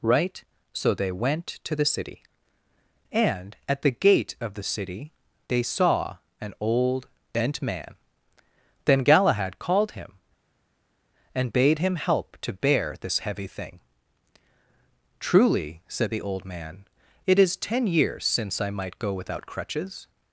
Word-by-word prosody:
Right 140 Hz, +11 st, +2 dB, 0.3 s
so -, -, +2 dB
they 95 Hz, -1 st, -2 dB
went 135 Hz, -, -2 dB
to 155 Hz, -, -2 dB
the 150 Hz, 0 st, +1 dB
city, -, -, -1 dB, 0.9 s
and 95 Hz, +4 st, 0 dB
at 140 Hz, 0 st, -1 dB
the 145 Hz, -, +4 dB
gate 195 Hz, +11 st, +4 dB
of 115 Hz, -4 st, -6 dB
the 100 Hz, -1 st, -9 dB
city 100 Hz, -, -5 dB, 0.4 s
they 125 Hz, -1 st, +1 dB
saw 120 Hz, -, +1 dB, 0.2 s
an 105 Hz, -2 st, -8 dB
old 125 Hz, +4 st, 0 dB, 0.3 s
bent 120 Hz, +6 st, -1 dB
man. -, -, -5 dB, 0.9 s
Then 135 Hz, -1 st, +5 dB
Galahad 135 Hz, -, +5 dB
called 200 Hz, +5 st, +1 dB
him, -, -, -13 dB, 1.2 s
and 130 Hz, -3 st, -1 dB
bade 140 Hz, +5 st, +5 dB
him 185 Hz, +1 st, +1 dB
help 150 Hz, -, -1 dB
to -, -, -4 dB
bear -, -, +1 dB
this -, -, 0 dB
heavy -, -, -6 dB
thing. -, -, -11 dB, 1.4 s
"Truly," 80 Hz, +3 st, +3 dB
said 115 Hz, -1 st, -2 dB
the 110 Hz, -, -2 dB
old 95 Hz, -2 st, -5 dB
man, 90 Hz, +1 st, -10 dB, 0.4 s
"it 185 Hz, +1 st, +6 dB
is 185 Hz, -2 st, +5 dB
ten 240 Hz, -1 st, -1 dB
years 170 Hz, -3 st, +1 dB
since 105 Hz, -5 st, +1 dB
I 100 Hz, -1 st, -1 dB
might 95 Hz, -2 st, -7 dB
go 100 Hz, -4 st, -2 dB
without 95 Hz, -1 st, -7 dB
crutches." 185 Hz, +6 st, -7 dB
125 Hz, 140 wpm, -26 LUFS, 100-155 Hz, 1.4 s, it